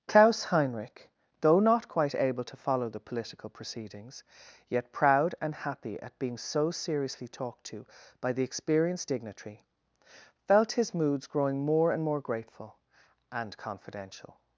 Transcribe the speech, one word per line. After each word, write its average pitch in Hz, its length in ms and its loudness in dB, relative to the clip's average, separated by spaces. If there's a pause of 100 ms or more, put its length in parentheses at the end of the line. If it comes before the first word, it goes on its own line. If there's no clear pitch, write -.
Klaus 220 380 6
Heinrich, 127 640 -2 (320)
though 160 180 6
not 226 280 4
quite 147 260 0
able 127 300 0
to - 120 -10
follow 127 340 -2
the 107 100 -10
political - 500 -8
proceedings, 110 760 -14 (460)
yet 123 220 -4
proud 143 500 4
and 156 140 -4
happy - 460 -8
at - 180 -14
being 120 180 -4
so 151 320 0
seriously 143 580 -4
talked - 380 -8
to 113 200 -12 (340)
by 127 140 -2
the 131 100 0
experienced 160 680 0
dignitary, 110 540 -8 (880)
felt 214 260 6
his 233 220 -2
moods 147 320 0
growing 139 380 -2
more 160 280 2
and 160 100 -2
more 151 180 -2
grateful 113 560 -8 (540)
and 117 260 -8
confidential. 101 840 -12 (180)